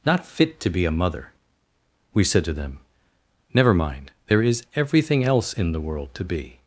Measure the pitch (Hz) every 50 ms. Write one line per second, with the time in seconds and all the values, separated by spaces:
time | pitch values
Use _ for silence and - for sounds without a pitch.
0 | _ 147 175 180 - - - - 160 156 - _ - 104 85 92 87 80 78 80
1 | 90 90 - - - - _ _ _ _ _ _ _ _ _ _ _ _ _ _
2 | _ _ _ 107 95 - - 98 80 82 76 76 73 67 65 - _ _ _ _
3 | _ _ _ _ _ _ _ _ _ _ - 123 131 123 98 85 78 76 67 69
4 | 69 - _ _ _ - 107 107 113 120 117 117 - _ - 151 147 143 - 156
5 | 151 - 147 135 127 131 135 120 107 - - 117 92 82 80 80 78 78 78 73
6 | 71 69 _ - 95 85 87 78 67 64 - _ _